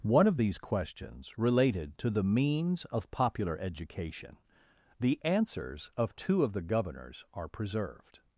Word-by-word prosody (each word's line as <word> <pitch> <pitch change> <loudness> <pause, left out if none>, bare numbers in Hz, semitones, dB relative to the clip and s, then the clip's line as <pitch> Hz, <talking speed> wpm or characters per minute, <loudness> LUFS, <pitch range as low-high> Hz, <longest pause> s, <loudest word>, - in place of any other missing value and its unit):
One 130 - +7
of 210 - +4
these 105 -6 +1
questions 65 +2 -6
related 115 - +3
to 120 - 0
the 105 -1 +1
means 150 - +2
of - - -5
popular 80 -2 0
education. 85 -2 -8 0.6
The 125 +5 +2
answers 165 - -1
of 115 -1 0
two 190 -4 +3
of 110 - -3
the 100 - -3
Governors 85 - -3
are - - -8
preserved. 105 -1 -6
110 Hz, 145 wpm, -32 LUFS, 85-135 Hz, 0.6 s, One